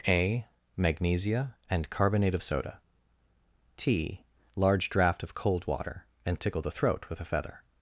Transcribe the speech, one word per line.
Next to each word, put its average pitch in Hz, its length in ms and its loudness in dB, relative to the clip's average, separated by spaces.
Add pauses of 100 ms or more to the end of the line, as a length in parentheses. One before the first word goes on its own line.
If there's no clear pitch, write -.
A. 95 400 2 (280)
Magnesia 92 800 0 (140)
and 85 200 -2
carbonate 101 440 2
of 87 100 -2
soda. - 380 -4 (960)
T. 98 480 -2 (320)
Large 95 340 2
draught 90 340 2
of - 100 -12
cold 92 320 0
water, - 400 -4 (200)
and 90 140 -2
tickle 85 220 -2
the 73 80 -2
throat - 380 -2
with 80 120 -8
a - 40 -8
feather. - 380 -4 (200)